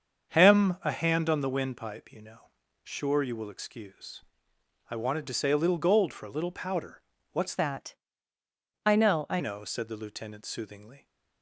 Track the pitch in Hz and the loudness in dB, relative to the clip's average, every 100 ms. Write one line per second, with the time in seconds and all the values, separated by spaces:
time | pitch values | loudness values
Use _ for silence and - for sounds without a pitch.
0 | _ _ _ 160 190 208 196 175 160 123 | _ _ _ 8 8 8 4 2 -4 -2
1 | 165 165 165 151 135 131 135 123 110 110 | 0 0 2 0 0 -2 -2 -4 -8 -10
2 | - 123 107 113 - _ _ _ - - | -14 -18 -18 -20 -20 _ _ _ -14 -4
3 | 143 147 135 113 104 98 - 117 101 _ | 0 2 0 -4 -6 -10 -12 -12 -14 _
4 | - - _ _ _ _ _ _ _ 117 | -18 -18 _ _ _ _ _ _ _ -4
5 | 120 151 135 123 139 147 170 175 170 214 | -2 -4 -4 -2 2 2 2 2 4 4
6 | 170 - 104 131 175 - 185 190 87 - | 2 -4 -8 -4 -6 -6 -4 -4 -6 -18
7 | _ _ _ - 185 - 151 135 - - | _ _ _ -4 -4 -2 -2 -4 -12 -20
8 | _ _ _ _ _ _ _ _ 214 214 | _ _ _ _ _ _ _ _ 2 4
9 | 220 160 147 180 127 104 104 - 113 110 | 6 4 0 -2 -2 -6 -6 -6 -6 -6
10 | 107 - 110 107 - - 104 101 107 139 | -8 -8 -12 -12 -10 -8 -8 -12 -18 -20
11 | _ _ _ _ | _ _ _ _